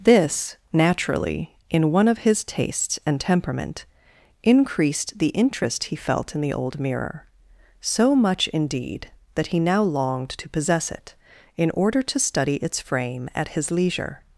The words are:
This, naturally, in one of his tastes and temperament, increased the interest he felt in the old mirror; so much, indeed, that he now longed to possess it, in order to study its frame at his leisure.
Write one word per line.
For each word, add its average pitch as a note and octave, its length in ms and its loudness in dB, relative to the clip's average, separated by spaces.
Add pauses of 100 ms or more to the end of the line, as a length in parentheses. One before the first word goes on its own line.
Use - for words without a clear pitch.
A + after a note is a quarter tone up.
This, G3 540 4 (160)
naturally, D#3+ 800 0 (140)
in D#3+ 220 2
one G3 160 4
of A3+ 120 2
his A3 240 2
tastes - 600 -4
and C#3 160 0
temperament, D3+ 640 -2 (560)
increased A3+ 800 2
the D#3 80 2
interest - 580 0
he - 100 -6
felt - 380 -4
in D3+ 80 -2
the D3 120 -2
old C3 260 -4
mirror; C3 480 -6 (540)
so C4 340 2
much, G3+ 320 2
indeed, C#3+ 640 -4 (240)
that - 180 -2
he F3 60 2
now F3+ 240 2
longed C3 540 -2
to - 120 -16
possess D#3+ 440 -2
it, - 240 -16 (400)
in E3 140 2
order A3 300 2
to C4 200 -4
study C#3+ 380 0
its - 200 -4
frame B2+ 560 -4
at D3+ 140 -4
his D3+ 240 -4
leisure. F3 500 -2 (140)